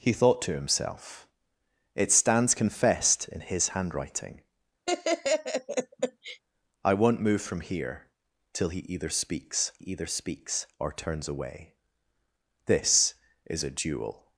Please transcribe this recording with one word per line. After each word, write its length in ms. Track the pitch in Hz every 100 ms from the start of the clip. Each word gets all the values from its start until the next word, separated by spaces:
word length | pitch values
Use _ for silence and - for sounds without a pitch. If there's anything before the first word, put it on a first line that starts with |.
He 120 | 127
thought 280 | 107 127 123
to 140 | -
himself 720 | 73 69 - - - - - - _ _ _ _ _ _
(it 180 | - 98
stands 440 | - - 113 123
confessed 720 | - 107 - 120 90 - - -
in 120 | 90
his 280 | - 90 -
handwriting), 680 | 95 92 69 67 - 50 - _ _ _ _ - 349 320 330 277 302 311 262 - - 247 - 254 _ - - _ _ _ _
"I 120 | 98
won't 280 | 98 117 113
move 220 | 104 104
from 200 | - 87
here 500 | - 87 62 67 _ _ _ _ _
till 160 | - 90
he 120 | 87
either 280 | - 87 80
speaks 640 | - - 80 - - - _
either 260 | - 92 85
speaks 600 | - - 76 - - - _
or 140 | 76
turns 380 | - - 80 71
away. 460 | 71 64 80 82 _ _ _ _ _ _ _ _ _
This 480 | - - - - - - _ _
is 180 | - 82
a 80 | 71
duel." 540 | 67 80 67 55 - _